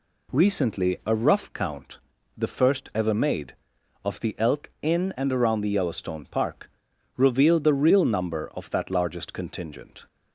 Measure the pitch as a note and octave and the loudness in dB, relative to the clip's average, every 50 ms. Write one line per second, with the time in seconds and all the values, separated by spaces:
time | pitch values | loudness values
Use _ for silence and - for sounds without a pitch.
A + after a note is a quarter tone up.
0 | _ _ _ _ _ _ - C3 F#3 G3+ - - C#3+ A2 - G2 F#2 F2+ F2+ - | _ _ _ _ _ _ 2 2 2 2 2 0 -2 -2 0 0 0 0 0 -2
1 | _ A2 A2+ A2 A2+ C#3 - G3+ - - _ - G2+ D#2+ D2 C2+ - _ - - | _ -2 0 2 4 2 2 2 -2 -12 _ -4 -4 -4 -4 -8 -12 _ -20 -20
2 | _ _ _ _ _ _ _ A2 A2 - - - B2+ C3 C#3 - _ - _ A2+ | _ _ _ _ _ _ _ -6 -6 -6 0 2 2 2 2 0 _ -6 _ -2
3 | G#2+ A2 G#2+ G#2+ C3+ D3+ A#2 D#2+ C#2 C2+ - _ _ _ _ _ _ _ _ _ | 0 0 0 0 0 0 -2 -4 -6 -10 -16 _ _ _ _ _ _ _ _ _
4 | - G2+ G2 - - A2 - - A2 A#2 C#3+ - - - _ _ - D#3 E3 F3 | -6 -6 -6 -2 -4 -6 -2 0 0 0 0 0 -4 -20 _ _ -2 0 0 0
5 | F#3 F#3+ - - C#3 C#3 C3 B2+ A#2+ A2+ A2 G#2+ G#2 G#2 G2+ G2 F#2 E2+ E2 - | 0 -2 -4 -2 -2 -2 0 2 2 2 2 0 0 0 0 0 0 0 -4 -6
6 | - - D#2+ D#2 D2 _ - C3 B2 E2 - _ - _ _ _ _ _ _ _ | -8 -8 -10 -10 -12 _ -4 -2 -2 -2 -4 _ -20 _ _ _ _ _ _ _
7 | _ _ _ - C3 C3+ A#2+ B2+ C#3 D#3+ E3+ E3 D3 D3+ D3 C#3 C#3+ D#3+ F#3+ G3+ | _ _ _ 2 2 4 4 4 4 4 4 4 2 2 2 4 4 4 4 4
8 | F3 B2+ G#2+ F#2 F2+ F2 E2 D#2 D2+ - - F#2 - - - F#2+ F2 - F#2+ F2+ | 4 2 0 0 -2 -2 -4 -4 -6 -6 -8 -12 -8 -4 -4 -4 -2 0 0 0
9 | F2 E2+ D#2+ F2 - - - - F2+ E2 - - F2 D#2+ C#2+ C#2 A1 - _ - | 0 0 -4 -6 -10 -8 -8 -8 -8 -8 -8 -8 -10 -10 -10 -14 -16 -18 _ -20
10 | - _ _ _ _ _ | -20 _ _ _ _ _